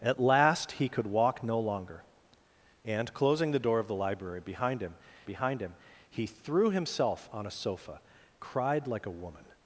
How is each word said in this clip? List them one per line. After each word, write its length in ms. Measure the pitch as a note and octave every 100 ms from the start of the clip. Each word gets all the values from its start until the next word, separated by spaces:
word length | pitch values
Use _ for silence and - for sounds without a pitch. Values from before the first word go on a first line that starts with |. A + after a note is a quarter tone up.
At 180 | A2+ C3
last 540 | B2+ C3+ D3+ D#3 -
he 160 | - C3+
could 180 | - G#2
walk 360 | G#2+ A#2+ B2+
no 160 | A#2 A2+
longer, 440 | A2 G2+ F2+ E2 - _ _ _ _ _ _ _
and, 300 | A#2 G#2+ A#2+
closing 380 | - C#3 D#3 D#3+
the 80 | C#3+
door 200 | A#2 A2+
of 80 | G#2
the 80 |
library 460 | G2 G2 G2 F#2 F2+
behind 400 | F#2 F#2 B2 B2+
him 140 | F2+ E2+ - -
behind 380 | - G2 C3 C3+
him, 140 | F#2 E2+ - - -
he 180 | - A2
threw 440 | - - E3 A3
himself 580 | F#3+ E3 - B2 F2+ -
on 140 | A2 G#2
a 40 |
sofa 500 | - A2 F#2 - D#2 - - - _
cried 460 | - C3 C3 D3+ C3+
like 200 | A2 G2+
a 40 |
woman. 360 | F2 F2 D2 - -